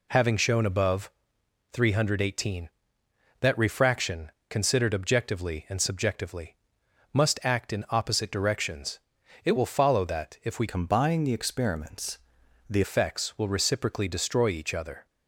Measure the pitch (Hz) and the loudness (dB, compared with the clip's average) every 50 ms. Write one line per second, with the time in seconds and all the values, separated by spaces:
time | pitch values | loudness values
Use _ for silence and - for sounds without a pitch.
0 | _ _ - 131 120 117 113 101 - - 117 117 110 101 92 101 98 95 92 98 | _ _ 4 4 4 4 2 2 2 2 2 2 2 2 2 2 2 2 2 0
1 | 101 - _ _ _ _ _ _ _ _ _ _ _ _ - 120 120 113 98 110 | -4 -12 _ _ _ _ _ _ _ _ _ _ _ _ -2 2 2 2 4 2
2 | 113 98 104 98 98 98 - - - 110 95 87 85 - _ _ _ _ _ _ | 0 0 0 0 0 -2 -2 -4 -6 -6 -6 -6 -10 -12 _ _ _ _ _ _
3 | _ _ _ _ _ _ _ _ - 131 127 113 113 101 - - 135 127 123 - | _ _ _ _ _ _ _ _ 2 2 4 4 2 0 4 4 4 4 4 0
4 | - - 90 82 80 78 _ _ _ _ - 110 101 - - 131 120 110 104 98 | -2 -6 -4 -8 -10 -14 _ _ _ _ -4 -2 0 2 2 2 2 2 0 -2
5 | 92 - 123 120 - - 104 87 90 87 80 78 - - 98 92 - - 95 87 | 2 2 2 2 2 0 -6 -4 -4 -6 -6 -6 -8 -8 -4 -2 -2 -2 -2 0
6 | 113 107 - - 98 87 - 85 80 - _ _ _ _ _ _ _ _ _ _ | 0 -2 0 -2 -8 -8 -8 -12 -12 -12 _ _ _ _ _ _ _ _ _ _
7 | _ _ - 131 151 151 - - - 127 127 120 - - 110 101 - - 117 117 | _ _ 2 2 2 2 0 -2 0 0 0 0 -2 -6 -6 -6 -4 0 0 0
8 | - - 107 - 110 101 - 101 95 104 107 - - - 85 73 71 - - - | 0 0 -2 -2 -2 -2 -4 0 0 0 0 0 -4 -6 -6 -8 -10 -12 -12 -12
9 | _ _ _ _ _ _ - - _ 160 220 131 120 - - - 139 143 135 104 | _ _ _ _ _ _ -20 -4 _ 0 2 2 0 0 2 4 4 4 4 4
10 | 92 87 82 80 80 _ - _ _ 113 - - 117 - - 92 87 85 101 113 | 2 0 -2 -6 -6 _ -14 _ _ -8 -4 -2 -4 -2 -2 -4 0 2 2 2
11 | 139 156 170 165 156 135 117 110 - - - - 127 110 85 78 71 - - - | 4 2 0 0 0 0 -2 -2 -4 -6 -2 -2 -2 -2 -2 -4 -8 -12 -12 -10
12 | - - - - _ _ _ _ _ _ _ _ _ - 101 101 92 - - 123 | -10 -10 -10 -12 _ _ _ _ _ _ _ _ _ -2 0 0 0 2 2 0
13 | 104 80 - - - - - - 107 98 98 92 - - 135 - - 113 - - | 0 0 -2 -6 -8 -8 -4 -4 -2 -2 0 0 0 0 -2 -2 -2 -4 -2 -2
14 | 101 92 87 87 - - - 123 120 110 90 78 78 - - 85 80 78 67 - | -4 -4 -2 -4 -4 0 2 2 2 2 0 -2 -4 -4 -4 -4 -6 -8 -12 -14
15 | _ _ _ _ _ | _ _ _ _ _